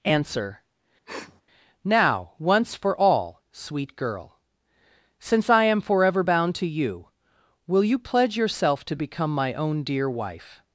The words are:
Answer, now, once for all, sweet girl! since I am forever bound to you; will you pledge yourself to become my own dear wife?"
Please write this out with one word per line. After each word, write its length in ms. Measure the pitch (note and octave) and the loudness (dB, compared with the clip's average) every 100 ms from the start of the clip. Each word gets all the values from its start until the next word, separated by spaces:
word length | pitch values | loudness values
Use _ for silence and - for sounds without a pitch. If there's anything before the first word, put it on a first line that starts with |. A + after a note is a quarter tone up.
Answer, 580 | - D3+ D3 B2 G2+ G#2 _ _ _ _ - - - _ _ _ _ _ | 2 0 0 -4 -6 -10 _ _ _ _ -16 -16 -16 _ _ _ _ _
now, 480 | F#3+ A3+ E3 G#2 F2+ _ | 0 2 4 0 -6 _
once 340 | D#3+ G#3 A#3 | 2 2 0
for 260 | - G3 F#3+ | -4 -4 2
all, 440 | G3 C3 F2 - _ | 4 2 -2 -12 _
sweet 420 | - - D3 C#3 - | -20 -10 -8 -8 -6
girl! 420 | B2+ G2 D#2 _ _ _ _ _ _ _ _ _ | -6 -6 -12 _ _ _ _ _ _ _ _ _
since 320 | - A3+ G#3+ | -2 0 4
I 140 | A3+ | 4
am 180 | A3 G#3+ | 4 0
forever 400 | - G3 F#3 F#3 | 0 2 4 2
bound 340 | F3+ E3+ E3+ | 2 2 0
to 140 | F3 F3 | -2 -4
you; 400 | D3+ B2+ F2 - _ _ _ _ _ - | -2 -4 -4 -16 _ _ _ _ _ 0
will 160 | F#3+ | 2
you 160 | G#3 B3+ | 2 0
pledge 380 | - B3 B3 G#3+ | 0 2 2 0
yourself 480 | A3 - D#3+ C#3+ | -2 0 0 0
to 120 | - D3 | -4 -6
become 380 | D3+ - D#3 | -6 -4 -2
my 200 | D3 C3 | 0 -2
own 280 | B2+ D#3 D3+ | -2 -2 -2
dear 260 | C#3 C#3 C3+ | -2 -2 -2
wife?" 540 | A#2+ G2+ E2+ - - _ | -4 -8 -10 -18 -20 _